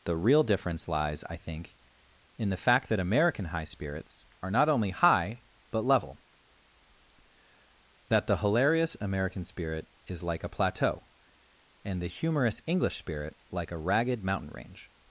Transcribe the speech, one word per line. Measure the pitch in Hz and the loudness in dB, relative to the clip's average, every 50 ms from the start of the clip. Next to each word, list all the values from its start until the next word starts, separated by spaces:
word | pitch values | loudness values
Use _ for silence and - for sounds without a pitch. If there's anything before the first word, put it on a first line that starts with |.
| _ | _
The | - 85 | 0 0
real | 82 87 113 139 156 151 | 2 4 4 4 4 4
difference | 110 101 92 - 87 85 82 - | 4 2 0 0 -2 -2 -2 -2
lies, | - 80 76 76 76 76 73 - - | -2 0 0 0 0 -2 -4 -6 -6
I | 87 | -8
think, | 85 - - 78 80 87 - - _ - _ _ _ _ _ _ _ _ _ _ | -8 -6 -8 -8 -8 -8 -12 -16 _ -20 _ _ _ _ _ _ _ _ _ _
in | - 113 101 | -4 -2 -2
the | 95 | -2
fact | - - 127 120 131 - - | 0 2 2 2 2 2 0
that | 110 95 | -2 0
American | 90 87 107 135 165 175 - - 95 | 0 2 2 2 2 2 0 -2 -6
high | 80 82 82 80 | -4 -4 -4 -2
spirits | - - - 80 73 71 76 - - - - - - - _ | -4 -4 -4 -6 -6 -6 -8 -8 -6 -6 -6 -6 -8 -14 _
are | - 92 | -6 0
not | 98 120 147 156 | 2 2 4 4
only | 147 123 107 98 | 2 2 2 -2
high | 90 - - 175 139 92 85 92 117 - _ - _ _ _ _ | 0 2 4 4 4 4 2 -2 -6 -10 _ -20 _ _ _ _
but | - 110 107 | -4 -2 4
level; | 131 135 120 80 67 69 - _ _ _ _ _ _ _ _ _ _ _ _ _ _ - _ _ _ - - - _ _ _ _ _ _ _ _ _ _ _ _ _ _ _ _ _ | 4 4 4 2 -2 -14 -18 _ _ _ _ _ _ _ _ _ _ _ _ _ _ -20 _ _ _ -20 -20 -20 _ _ _ _ _ _ _ _ _ _ _ _ _ _ _ _ _
that | 117 107 - | 2 2 4
the | - 101 | 2 0
hilarious | 80 107 101 104 117 131 147 165 165 165 160 - - | 2 4 2 4 4 4 4 4 2 2 0 0 -2
American | 104 95 98 95 95 92 - 98 90 | -2 -2 0 0 0 0 -2 -4 -6
spirit | - - - 85 80 80 80 78 _ _ _ _ | -6 -4 -4 -4 -2 -4 -4 -6 _ _ _ _
is | - 92 80 87 | -10 -8 -4 -2
like | 85 82 82 - | -2 -2 -2 -4
a | 87 | -8
plateau, | - - 98 92 - - 143 104 71 - - _ _ _ _ _ _ _ _ _ _ _ _ _ _ _ - | 0 0 0 0 2 0 0 0 0 -2 -10 _ _ _ _ _ _ _ _ _ _ _ _ _ _ _ -6
and | 101 95 90 | -4 -4 -2
the | 87 | -4
humorous | 85 - - 156 165 160 151 127 113 - - - | -4 -4 -2 -2 0 2 2 2 2 0 -2 -4
English | - 175 185 135 92 - | -2 0 2 2 0 0
spirit | - - - 78 73 73 73 - _ _ _ | -4 -6 -6 -6 -4 -6 -6 -10 _ _ _
like | - 90 85 - | -6 -6 -4 -4
a | 87 | -6
ragged | 82 78 87 98 110 120 123 123 113 95 | -4 0 2 2 2 2 0 -2 -2 -2
mountain | 95 98 - - 73 | -2 -2 -2 -4 -10
range. | - - - - 92 - - - _ _ _ _ | -12 -14 -14 -16 -18 -20 -20 -20 _ _ _ _